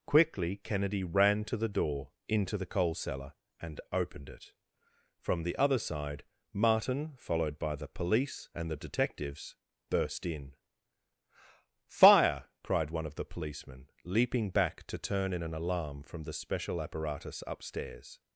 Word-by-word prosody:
Quickly 105 - +4
Kennedy 100 -1 -1
ran 100 +4 +4
to 110 +2 -2
the 115 +1 0
door 75 -8 -1 0.2
into 105 -1 +1
the 95 - -4
coal 90 -3 +1
cellar 70 -5 -5 0.3
and 80 -3 -8
opened 70 -2 -2
it. - - -13 0.7
From 85 -2 -1
the 85 - -2
other 140 -1 +4
side, 75 -8 -4 0.3
Martin, 115 +8 +2
followed 80 - -2
by 75 -1 -1
the 75 +1 -8
police 110 - -1
and 85 -1 -4
the 80 - -2
detectives, 75 -2 -3 0.3
burst - - 0
in. 70 -5 -5 1.3
"Fire!" - - +8
cried 80 -2 +1
one 80 0 -3
of 75 -1 -7
the - - -4
policemen, 70 -4 -8
leaping 115 +3 +2
back - - +1
to - - -5
turn 95 -1 -1
in 85 -1 -2
an 80 0 -5
alarm 80 -4 -3
from 80 0 -9
the 80 0 -7
special - - -3
apparatus 80 -1 -5
upstairs. - - -8
85 Hz, 145 wpm, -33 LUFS, 75-105 Hz, 1.3 s, Fire